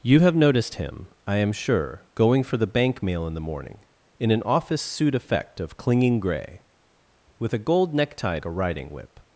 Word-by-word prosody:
You 140 +6 +7
have 180 -1 +6
noticed 145 -7 +4
him, 100 -3 -9 0.2
I 100 - 0
am 105 0 +2
sure, 105 - -2
going 115 +4 +5
for 130 -1 -3
the 110 - +1
bank 125 +4 0
mail 85 -4 -2
in 80 - -7
the 80 -1 -8
morning 75 -3 -10 0.3
in 115 - +1
an 110 +1 +3
office 160 0 0
suit 150 -1 0
effect 125 - -3
of - - -8
clinging 125 -1 +3
grey 90 -6 -5 0.7
with 115 0 -5
a 120 - 0
gold 170 - +2
necktie 145 - -1
a 85 - -6
riding 85 -6 -4
whip. - - -16
115 Hz, 190 wpm, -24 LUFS, 95-140 Hz, 0.7 s, You